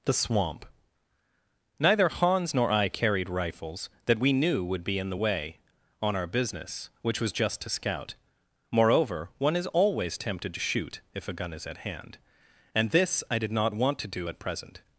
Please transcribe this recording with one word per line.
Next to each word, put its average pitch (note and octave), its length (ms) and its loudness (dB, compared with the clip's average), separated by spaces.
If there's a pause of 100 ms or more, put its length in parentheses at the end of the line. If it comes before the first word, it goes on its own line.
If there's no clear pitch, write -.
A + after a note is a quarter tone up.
THE C#3+ 80 2
SWAMP F#2+ 520 0 (1120)
Neither F#3 320 4
Hans F3+ 460 2
nor B2 160 4
I G#2 180 4
carried G2 400 0
rifles F2 580 -4 (200)
that A2+ 100 6
we C3+ 160 4
knew C3+ 320 2
would F2+ 180 -2
be G2 140 -2
in F#2+ 140 -2
the F#2 60 -2
way F#2 420 -2 (440)
on G#2 140 0
our F2+ 100 -2
business, F#2 640 -4 (120)
which A2+ 180 -2
was A2 120 0
just - 300 -2
to - 80 -10
scout. E2 440 -4 (580)
Moreover, A2+ 680 4
one D3 160 2
is F3 100 -2
always D#3+ 540 0
tempted F#2 340 -4
to - 60 -10
shoot - 420 -4 (140)
if - 120 -6
a F#2+ 60 -6
gun E2+ 180 -6
is D#2 140 -10
at D#2+ 140 -10
hand, - 400 -10 (560)
and A2 160 4
this F3 400 2
I A#2 80 0
did G#2+ 120 -2
not A2 220 2
want C3 260 0
to - 80 -6
do F2+ 220 -4
at E2+ 140 -8
present. - 400 -6 (180)